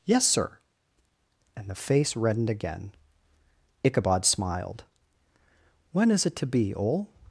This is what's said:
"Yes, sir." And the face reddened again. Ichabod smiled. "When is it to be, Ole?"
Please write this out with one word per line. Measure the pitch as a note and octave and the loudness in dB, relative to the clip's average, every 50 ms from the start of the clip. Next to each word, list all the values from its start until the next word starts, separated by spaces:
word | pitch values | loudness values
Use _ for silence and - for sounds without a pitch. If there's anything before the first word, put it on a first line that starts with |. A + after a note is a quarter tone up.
| _ | _
"Yes, | F3+ A3 B3+ - | 2 2 4 4
sir." | - - - - - - _ _ _ _ _ _ _ _ _ _ _ _ _ _ _ _ _ _ _ _ | 4 2 2 0 -2 -8 _ _ _ _ _ _ _ _ _ _ _ _ _ _ _ _ _ _ _ _
And | - G2+ G2 | -14 -12 -12
the | F#2+ | -12
face | - - - C#3 C#3+ D3 - - | -12 -2 2 2 4 4 2 -2
reddened | A#2 A2 A2+ G#2+ A2+ A#2 A2 | 0 0 2 2 2 0 -2
again. | A2 G#2+ - E2+ D#2 - F#2+ G2+ - _ _ _ _ _ _ _ _ _ _ _ _ _ _ _ _ _ - | -2 -4 -4 -6 -6 -8 -12 -14 -16 _ _ _ _ _ _ _ _ _ _ _ _ _ _ _ _ _ 0
Ichabod | C3 - B2 G2 F#2+ F#2 F#2 - | 2 2 2 2 2 0 2 2
smiled. | - - - G2 F#2 F2 F2+ - - - - - _ _ _ _ _ _ _ _ _ _ _ _ _ _ _ _ _ _ _ _ _ | 0 0 0 -2 -4 -4 -6 -6 -10 -12 -16 -20 _ _ _ _ _ _ _ _ _ _ _ _ _ _ _ _ _ _ _ _ _
"When | - F3+ A3+ A3+ | -2 2 2 2
is | G#3+ F#3 - | 2 2 0
it | F3 - | -2 -2
to | - - | -4 -6
be, | C3 C3 B2 A2 G2 - | 0 0 0 0 0 -2
Ole?" | - G2+ A2 D3 F#3+ G#3 - _ _ - - | -2 -2 -2 -2 -2 -4 -8 _ _ -20 -20